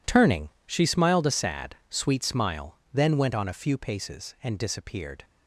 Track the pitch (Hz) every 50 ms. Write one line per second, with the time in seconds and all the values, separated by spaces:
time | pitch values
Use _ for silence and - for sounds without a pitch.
0 | _ - - 247 247 165 95 76 76 - _ _ _ - - - 170 - - 180
1 | 170 170 180 180 147 147 - - - 95 76 69 65 - - - _ _ - -
2 | - 147 139 127 - - - 123 110 95 80 76 71 71 - _ _ _ - 131
3 | 147 160 156 139 135 131 117 110 101 95 95 - - 151 139 - - - 107 98
4 | - - - - - - - _ - 127 110 92 113 98 - - - - - 98
5 | 78 71 67 - - _ _ _ _